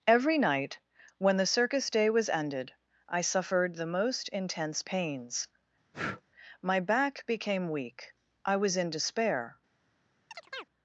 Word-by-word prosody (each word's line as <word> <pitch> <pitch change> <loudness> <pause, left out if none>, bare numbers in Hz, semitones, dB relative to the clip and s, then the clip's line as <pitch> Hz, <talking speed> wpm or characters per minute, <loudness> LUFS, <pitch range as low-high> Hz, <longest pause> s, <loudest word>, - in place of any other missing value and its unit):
Every 265 +8 +6
night 140 - +1 0.4
when 195 0 +4
the 190 - +3
circus 245 +6 +3
day 215 -2 +4
was 225 -1 +3
ended, 140 -4 -3 0.3
I 175 0 -1
suffered 180 0 +1
the 165 0 -5
most 200 +9 -1
intense 175 -6 -3
pains. 145 -10 -3 1.1
My 190 +1 +2
back 250 +9 +1
became 200 -7 -2
weak. 130 -5 -7 0.3
I 195 0 +2
was 195 -2 +2
in 175 -2 0
despair. 155 - -1
185 Hz, 120 wpm, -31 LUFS, 160-220 Hz, 1.1 s, Every